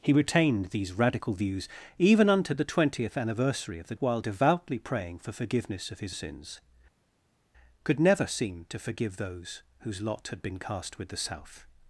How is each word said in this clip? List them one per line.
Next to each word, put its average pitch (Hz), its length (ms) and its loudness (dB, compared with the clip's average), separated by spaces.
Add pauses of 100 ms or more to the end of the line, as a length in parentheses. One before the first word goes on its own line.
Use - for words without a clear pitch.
He 147 120 4
retained 143 520 4
these 92 280 -4
radical 117 400 0
views 95 360 -2 (300)
even 208 280 8
unto 190 280 4
the 147 100 -2
twentieth 143 520 0
anniversary 113 600 -2
of 82 100 -14
the 113 80 -8
while 120 260 0
devoutly 135 640 2
praying 87 400 -6
for 117 120 -10
forgiveness 113 600 -4
of - 80 -12
his 98 160 -8
sins, 76 500 -10 (1200)
could 143 160 0
never 175 280 4
seem 90 420 -6
to 107 100 -8
forgive 110 380 -6
those 90 460 -10 (160)
whose 101 240 -8
lot 110 240 -6
had 92 160 -10
been 92 160 -6
cast - 400 -8
with 90 100 -8
the - 80 -10
South. - 480 -10 (240)